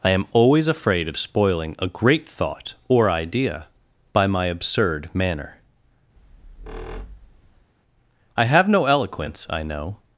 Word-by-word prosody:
I 95 - +4
am 95 +1 +2
always 135 +7 +5
afraid 90 - 0
of 80 - -7
spoiling 85 -7 -1
a 95 - -3
great 125 - +1
Thought - - -7
or 115 -5 +4
Idea 85 +11 -3 0.5
by 100 -2 +4
my 90 -2 -1
absurd 85 -2 -1
manner. 90 -6 -4 2.8
I 120 - +4
have 170 - +5
no 200 -6 +4
eloquence, 140 -1 -1
I 80 - -4
know. 75 +7 -9
95 Hz, 125 wpm, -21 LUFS, 85-130 Hz, 2.8 s, always